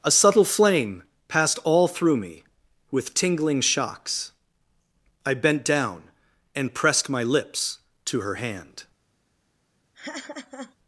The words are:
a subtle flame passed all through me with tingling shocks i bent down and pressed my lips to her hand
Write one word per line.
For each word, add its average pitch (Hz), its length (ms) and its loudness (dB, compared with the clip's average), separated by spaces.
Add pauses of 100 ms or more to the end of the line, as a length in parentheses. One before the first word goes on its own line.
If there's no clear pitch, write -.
a 151 60 0
subtle 202 360 6
flame 139 580 2 (240)
passed 156 360 0
all 170 240 4
through 165 300 2
me 87 260 -10 (460)
with 131 240 -4
tingling 156 480 0
shocks - 680 -4 (960)
i 135 80 0
bent 147 280 0
down 120 460 -2 (460)
and 135 180 -6
pressed - 340 0
my 131 140 -4
lips - 560 -2 (280)
to 123 160 -4
her 98 120 -6
hand 101 520 -12 (2000)